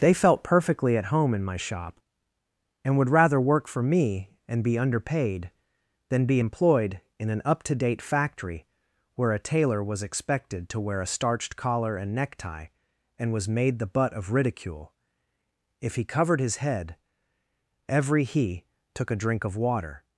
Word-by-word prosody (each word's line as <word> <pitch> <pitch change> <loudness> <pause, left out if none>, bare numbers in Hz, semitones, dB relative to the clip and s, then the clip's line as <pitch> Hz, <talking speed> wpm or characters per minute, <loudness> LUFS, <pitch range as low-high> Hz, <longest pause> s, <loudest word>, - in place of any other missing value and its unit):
They 170 +5 +8
felt 180 -1 +5
perfectly 160 -9 +3
at 110 +6 -3
home 150 -7 +3
in 100 - -3
my 95 -1 -5
shop, 85 -1 -7 0.8
and 135 +1 +2
would 135 -1 +3
rather 160 -3 +7
work 145 +3 +3
for 120 - -3
me 110 - +1
and 115 -1 -2
be 120 0 +1
underpaid 115 - -1 0.6
than 130 0 +2
be 130 0 +3
employed 110 - +2 0.2
in 110 0 -4
an 110 -1 -3
up 160 +3 +1
to 150 - 0
date 120 -3 -1
factory 100 - -3 0.5
where 120 -3 +1
a 105 - -2
tailor 140 -10 +1
was 105 0 -4
expected 105 -4 -4
to 110 - -5
wear 100 -2 -3
a 90 - -5
starched 120 +3 -2
collar 115 -4 -1
and 100 +3 -6
necktie 95 - -6 0.5
and 115 -1 -2
was 105 -2 -2
made 120 +2 +1
the 110 -5 -5
butt 130 -1 +2
of 105 -2 -8
ridicule 110 - -2 0.9
if - - -5
he 120 - -1
covered 165 +2 +2
his 125 -6 0
head 105 - -4 0.9
every 145 +2 +3
he 105 - -2 0.3
took - - -5
a 115 - 0
drink 110 +1 -1
of 105 -2 -5
water. 115 - -2
120 Hz, 170 wpm, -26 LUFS, 100-140 Hz, 0.9 s, They